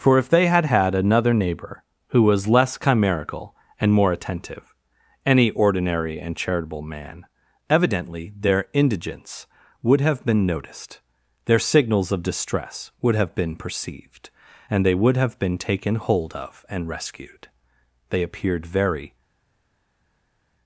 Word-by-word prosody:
For 135 -1 +6
if 130 -1 +1
they 170 +2 +5
had 175 -1 +4
had 95 -10 +2
another 115 +5 +3
neighbor 90 -6 -3 0.3
who 120 - +5
was 105 -1 +3
less 130 +3 +4
chimerical 100 - 0 0.3
and 105 -1 +3
more 100 -3 +4
attentive, 85 0 -9 0.5
any 125 -4 +6
ordinary 90 -7 0
and 85 0 -8
charitable 80 -4 -4
man, 75 +3 -13 0.4
evidently 85 +2 0
their 100 -1 +1
indigence 140 - -2 0.4
would 135 +5 +5
have 145 -2 0
been 110 -5 +2
noticed, 80 -5 -7 0.5
their 115 0 +5
signals 110 - +2
of 90 -3 -2
distress - - -5
would 115 -3 +2
have 100 -6 -1
been 85 -3 -3
perceived, - - -10 0.4
and 100 -2 +1
they 95 - +4
would 120 +8 +3
have 130 -3 -1
been 90 -2 -2
taken 100 +3 -2
hold 95 -6 -2
of - - -12
and 85 -2 -6
rescued! 80 - -11 0.6
They 90 - 0
appeared 85 -1 -4
very 85 -7 -2
100 Hz, 135 wpm, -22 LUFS, 85-115 Hz, 0.6 s, For